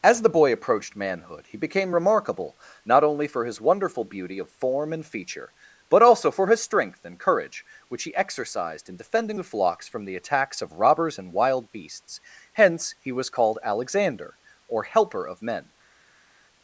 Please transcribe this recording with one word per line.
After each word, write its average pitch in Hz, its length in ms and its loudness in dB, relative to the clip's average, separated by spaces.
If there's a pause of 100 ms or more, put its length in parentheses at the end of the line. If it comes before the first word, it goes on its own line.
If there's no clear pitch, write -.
As 226 200 4
the 220 60 6
boy 156 220 6
approached 110 440 -2
manhood 90 540 -6
he - 80 -14
became 180 380 -2
remarkable, 170 640 0 (280)
not 131 180 6
only 147 240 0
for 123 160 -4
his 117 160 -8
wonderful 160 460 0
beauty 95 340 -10
of 87 100 -10
form 143 440 -4
and 160 120 -10
feature, - 460 -12 (380)
but 196 120 8
also 220 300 8
for 190 160 0
his 226 140 2
strength 131 420 -4
and 90 160 -18
courage, 104 460 -2 (240)
which 123 140 -10
he - 120 -12
exercised 98 720 -6
in 92 80 -16
defending 214 440 -4
the 185 60 -8
flocks 95 460 -2
from 107 160 -10
the 95 100 -8
attacks 135 460 -4
of 78 160 -10
robbers 156 400 2
and 90 160 -16
wild 123 380 0
beasts; - 500 -16 (320)
hence 175 480 2
he 135 100 -8
was 127 200 -4
called 110 320 2
Alexander, 120 760 -4 (320)
or 110 140 -2
helper 110 440 0
of 87 140 -14
men. 107 320 -8 (920)